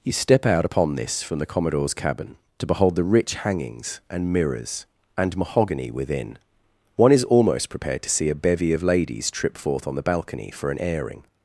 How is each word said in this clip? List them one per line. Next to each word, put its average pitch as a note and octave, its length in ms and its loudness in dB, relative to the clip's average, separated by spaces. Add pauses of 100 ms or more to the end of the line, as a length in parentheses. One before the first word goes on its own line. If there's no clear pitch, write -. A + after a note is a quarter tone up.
You - 80 -2
step - 360 4
out E2 180 4
upon D#2+ 320 2
this - 280 -6
from D#2 160 -6
the D2+ 60 -2
commodore's D2+ 480 -2
cabin. - 440 -6 (220)
To - 60 -4
behold F2+ 300 2
the F2 80 2
rich G#2 320 2
hangings, B1+ 720 -6
and F2 240 -2
mirrors, C#2 520 -2 (320)
and F#2 180 0
mahogany F2 560 0
within, C2 460 -4 (580)
one C3 180 8
is B2+ 100 6
almost A#2 460 4
prepared - 340 -6
to - 60 -8
see - 180 0
a D2 80 0
bevy E2+ 380 2
of D#2+ 100 0
ladies F2 480 0
trip - 260 -4
forth C#2 300 -4
on C#2 80 -4
the C#2+ 80 -4
balcony C#2+ 480 -4
for C#2+ 220 -6
an C#2 60 -6
airing. D#2+ 460 -6 (220)